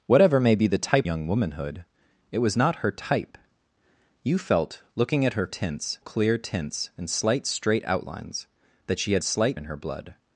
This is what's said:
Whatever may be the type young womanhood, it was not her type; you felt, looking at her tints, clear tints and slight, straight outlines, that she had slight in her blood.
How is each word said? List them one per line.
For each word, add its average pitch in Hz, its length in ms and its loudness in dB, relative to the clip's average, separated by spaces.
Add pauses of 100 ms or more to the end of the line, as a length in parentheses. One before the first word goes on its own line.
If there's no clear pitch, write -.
Whatever 143 320 8
may 120 160 6
be 107 120 2
the 95 100 2
type 139 300 2
young 80 240 -4
womanhood, 82 560 -2 (480)
it 104 60 -2
was 113 180 2
not 143 220 2
her 104 140 0
type; - 460 -4 (880)
you 165 140 0
felt, - 440 0 (140)
looking 135 300 2
at 123 80 2
her 92 140 -2
tints, - 520 -6
clear 113 400 0
tints - 580 -6
and 90 120 -8
slight, 113 380 -2
straight - 380 -2
outlines, - 640 -6 (400)
that 95 120 -2
she - 140 -2
had 92 120 2
slight 110 380 -2
in 76 100 -10
her 76 120 -8
blood. 76 380 -10 (200)